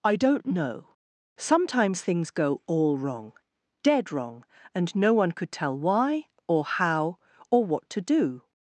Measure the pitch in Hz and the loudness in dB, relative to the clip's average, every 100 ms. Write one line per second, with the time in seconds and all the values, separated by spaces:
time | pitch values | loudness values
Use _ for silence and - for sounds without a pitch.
0 | 214 208 262 285 262 185 139 - - _ | 2 2 2 2 0 -2 -2 -6 -14 _
1 | _ _ _ - - 330 359 254 202 185 | _ _ _ -14 2 2 4 2 2 0
2 | - 175 165 - 143 143 - 165 156 139 | 0 0 -2 -2 -2 -2 -2 0 2 0
3 | 139 120 110 _ _ _ _ _ 285 285 | -4 -8 -12 _ _ _ _ _ 2 2
4 | 202 147 120 117 - _ - 185 175 196 | -2 -6 -8 -12 -20 _ -8 -4 -2 2
5 | 208 226 185 - 165 - 147 135 165 208 | 4 4 2 -2 -10 -6 -6 -2 0 0
6 | 269 311 - _ - 165 147 - 175 160 | 0 -2 -6 _ -2 -2 0 -2 0 0
7 | 160 180 _ _ - 240 202 151 _ 214 | -2 -6 _ _ 0 0 2 -4 _ -8
8 | 180 311 165 127 _ _ | 0 0 0 -4 _ _